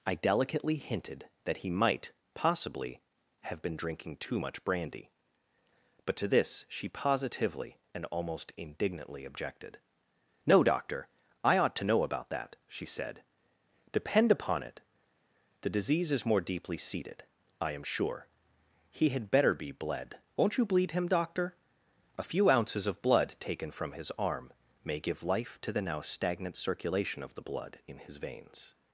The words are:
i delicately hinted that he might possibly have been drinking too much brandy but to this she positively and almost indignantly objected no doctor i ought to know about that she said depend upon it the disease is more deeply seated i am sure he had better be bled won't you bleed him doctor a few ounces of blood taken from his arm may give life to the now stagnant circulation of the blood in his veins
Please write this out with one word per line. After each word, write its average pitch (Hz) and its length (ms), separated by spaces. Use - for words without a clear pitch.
i 95 120
delicately 107 600
hinted - 500
that 82 120
he 95 120
might 95 420
possibly 65 680
have 85 200
been 82 140
drinking 80 420
too - 220
much 69 260
brandy 85 480
but - 120
to 104 100
this 101 420
she - 180
positively 117 920
and 85 120
almost 85 500
indignantly 78 680
objected 67 540
no 170 180
doctor 69 440
i 160 140
ought 151 180
to 104 80
know 104 180
about 69 280
that 58 260
she - 200
said 62 360
depend 220 400
upon 78 320
it 58 160
the 101 80
disease 135 420
is 139 140
more 107 160
deeply 87 380
seated - 460
i 78 120
am 71 100
sure - 440
he 156 200
had 120 180
better 135 240
be 76 200
bled 73 460
won't 190 200
you 240 80
bleed 185 280
him 180 140
doctor 175 480
a - 60
few 190 260
ounces 110 380
of 95 160
blood 113 360
taken 80 320
from 73 220
his - 200
arm 73 400
may 76 160
give 80 240
life 98 380
to 107 120
the 107 100
now 78 180
stagnant 90 560
circulation 90 680
of 65 120
the - 80
blood 64 440
in 69 120
his 73 180
veins - 580